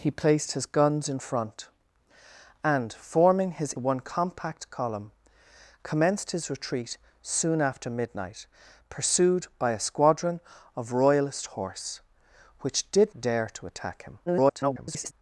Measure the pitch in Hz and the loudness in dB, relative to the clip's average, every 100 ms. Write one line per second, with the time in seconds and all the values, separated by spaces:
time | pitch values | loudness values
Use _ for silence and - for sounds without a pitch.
0 | 151 - 156 151 - 139 - 151 147 151 | -4 0 2 2 0 -6 -2 2 2 2
1 | 147 135 - 123 107 - - _ _ _ | -4 -8 -4 -4 -4 -10 -20 _ _ _
2 | _ _ - - - _ 156 139 113 - | _ _ -20 -20 -20 _ 0 0 -2 -10
3 | - 165 175 190 185 160 147 - 127 131 | -2 4 6 6 0 -4 -6 -2 -2 -2
4 | - - 180 - 165 - - - 123 104 | -4 -2 -2 -4 -10 -10 -14 -6 -4 -4
5 | 107 _ _ _ _ - - _ - 156 | -10 _ _ _ _ -20 -20 _ -4 2
6 | 165 202 - 175 - 135 - 131 120 - | 2 2 -4 -6 -6 -8 -4 -6 -6 -12
7 | _ _ - - 165 160 139 - 127 120 | _ _ -6 -2 0 2 0 -2 -6 -4
8 | 117 104 92 - - _ - - _ - | -4 -4 -8 -10 -20 _ -20 -20 _ -6
9 | - - 180 180 - _ 123 107 - - | 0 4 4 2 -4 _ -2 0 -4 4
10 | 147 160 175 175 - - - - 113 123 | 4 4 -2 -6 -14 -20 -12 -10 -2 4
11 | 135 143 143 - - - 95 - - - | 6 6 2 -4 -10 -8 -8 -8 -12 -14
12 | _ _ _ _ - _ 135 - - 196 | _ _ _ _ -20 _ -4 -4 0 4
13 | 214 120 120 117 110 - 113 - 92 - | 4 2 -2 0 -2 -8 -14 -10 -10 -10
14 | - - 175 175 135 - 139 127 123 151 | -18 -10 -2 4 4 4 -2 -2 -8 -10
15 | - _ | -12 _